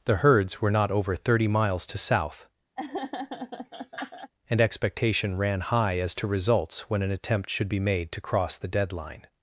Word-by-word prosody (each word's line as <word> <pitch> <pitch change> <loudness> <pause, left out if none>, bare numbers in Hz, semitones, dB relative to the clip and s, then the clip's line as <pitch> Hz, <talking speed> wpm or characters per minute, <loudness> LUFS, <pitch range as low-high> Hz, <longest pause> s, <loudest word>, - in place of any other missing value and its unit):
The - - +2
herds 110 -11 +4
were 105 -2 +2
not 105 -1 +2
over 100 -2 -1
thirty 115 +3 +2
miles 105 -4 +1
to - - -1
south, - - +2 2.0
and 115 0 +2
expectation 105 -2 +1
ran 100 -1 -1
high 105 -2 0
as 90 0 +1
to 110 - -3
results 100 +4 0
when 105 -2 0
an 95 - -2
attempt 100 +1 -2
should 110 - -2
be 100 - -2
made 95 -4 -1
to - - -7
cross - - -1
the - - -9
deadline. 90 -5 -5
100 Hz, 165 wpm, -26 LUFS, 95-110 Hz, 2.0 s, herds